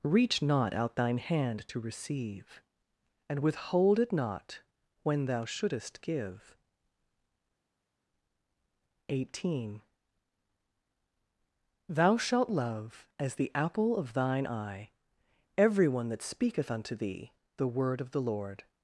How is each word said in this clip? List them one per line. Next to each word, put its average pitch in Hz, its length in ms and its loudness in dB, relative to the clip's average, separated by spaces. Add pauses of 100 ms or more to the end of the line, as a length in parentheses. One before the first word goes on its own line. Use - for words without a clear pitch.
Reach 220 380 4
not 143 320 2
out 117 220 -2
thine 120 240 2
hand 127 480 -2
to - 100 -8
receive, 113 840 -8 (640)
and 143 160 -2
withhold 185 560 4
it 233 140 2
not 123 480 -4 (420)
when 147 240 0
thou 123 180 -2
shouldest - 580 -6
give. 110 540 -6 (2500)
Eighteen 131 760 -4 (2000)
Thou 175 300 4
shalt 240 320 0
love, 113 580 -4 (100)
as 135 180 -4
the 135 200 -2
apple 214 400 0
of 127 180 -4
thine 131 340 2
eye, 104 440 -6 (680)
everyone 175 520 4
that 113 120 -4
speaketh - 500 -2
unto 113 240 -4
thee 104 360 -6 (260)
the 131 100 0
Word 127 340 0
of 127 100 -8
the 139 100 0
Lord. 104 420 -4 (200)